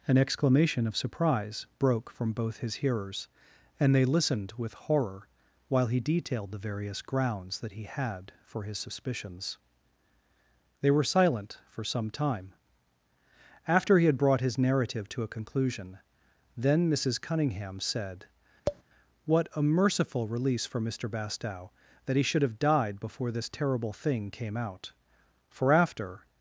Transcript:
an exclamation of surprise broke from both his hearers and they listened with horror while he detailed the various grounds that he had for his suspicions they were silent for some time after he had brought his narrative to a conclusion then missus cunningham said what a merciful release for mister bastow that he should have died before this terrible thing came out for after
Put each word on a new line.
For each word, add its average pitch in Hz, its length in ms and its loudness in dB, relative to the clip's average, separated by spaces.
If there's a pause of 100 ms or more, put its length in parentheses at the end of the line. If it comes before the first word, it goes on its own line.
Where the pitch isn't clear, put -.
an 131 100 6
exclamation 135 680 4
of 110 100 -4
surprise 117 680 -2 (100)
broke 123 340 2
from 113 220 -4
both 113 240 -4
his 113 180 -6
hearers 107 520 -4 (520)
and 135 140 6
they 131 120 6
listened 127 520 0
with 113 160 -6
horror 104 540 -2 (420)
while 127 180 2
he 123 120 0
detailed 117 520 -2
the 104 60 -10
various 101 440 -6
grounds 113 580 -2
that 107 140 -8
he 107 100 -10
had 101 480 -6 (120)
for 107 200 -8
his 104 160 -8
suspicions - 800 -10 (1200)
they 143 100 6
were 147 120 4
silent 131 540 2 (120)
for - 140 -10
some 110 260 -4
time 104 440 -4 (1120)
after 180 320 4
he 165 80 6
had 143 100 4
brought 135 240 4
his 127 160 -2
narrative 127 500 0
to - 140 -8
a 110 60 -4
conclusion 110 680 -4 (640)
then 147 320 4
missus 135 300 0
cunningham 101 600 -2
said 98 460 -6 (1000)
what 160 280 2
a 151 80 0
merciful 151 640 2
release 120 380 0
for - 160 -4
mister 113 300 -4
bastow 104 640 -8 (340)
that 131 100 0
he 143 60 4
should 151 180 2
have 120 180 2
died 127 400 2
before 120 320 -6
this 113 200 -4
terrible 123 420 -2
thing 110 380 -2
came 107 260 -6
out 107 360 -8 (580)
for 131 240 2
after 107 480 0 (180)